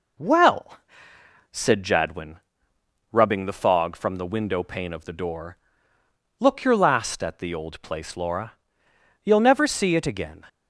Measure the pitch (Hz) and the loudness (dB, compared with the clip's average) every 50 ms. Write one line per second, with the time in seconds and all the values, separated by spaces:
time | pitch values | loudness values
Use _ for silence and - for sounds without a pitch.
0 | _ _ _ _ 139 196 311 339 349 294 - - - - - _ _ _ _ - | _ _ _ _ 0 2 4 6 6 6 4 2 -10 -16 -20 _ _ _ _ -20
1 | - - - - - - _ _ _ _ - - - - 110 101 92 98 101 82 | -20 -20 -20 -20 -20 -20 _ _ _ _ -12 -4 2 2 2 2 2 0 2 2
2 | 80 78 - - 80 78 82 - _ _ _ _ _ _ _ _ _ _ _ _ | 2 -2 -6 -12 -14 -14 -16 -20 _ _ _ _ _ _ _ _ _ _ _ _
3 | _ _ - 113 110 101 107 98 95 95 98 - - 107 92 85 82 87 85 - | _ _ 4 4 4 4 4 -2 -2 -6 -6 0 2 4 4 4 2 -2 -6 -6
4 | - 101 95 92 92 90 95 110 107 98 92 90 87 - - - 90 87 85 78 | -6 -6 -4 -4 -6 -6 -4 -4 -4 -2 -2 -4 -4 -6 -8 -8 -8 -8 -10 -12
5 | - - 85 85 92 85 82 82 82 85 92 _ _ _ _ _ _ _ _ _ | -12 -14 -10 -8 -8 -8 -8 -10 -12 -16 -18 _ _ _ _ _ _ _ _ _
6 | _ _ _ _ _ _ _ _ 226 277 - - - 262 240 208 185 156 135 120 | _ _ _ _ _ _ _ _ 2 2 2 2 0 0 2 4 4 2 2 0
7 | - - - - 95 82 - _ - 87 85 80 78 80 78 - - - 82 80 | -2 -6 -8 -6 -8 -8 -8 _ -8 -6 -6 -6 -8 -10 -12 -16 -10 -10 -8 -8
8 | 78 - - 87 87 87 85 92 110 113 _ _ _ _ _ _ _ _ _ _ | -8 -12 -10 -8 -6 -4 -4 -6 -8 -12 _ _ _ _ _ _ _ _ _ _
9 | _ _ _ _ _ 196 208 214 226 254 269 - 302 277 - - 202 185 165 165 | _ _ _ _ _ 2 4 6 6 4 4 4 2 -2 -2 -2 0 0 0 0
10 | - 147 107 98 85 76 78 85 - - _ _ _ | -2 -4 -6 -6 -10 -10 -10 -20 -20 -20 _ _ _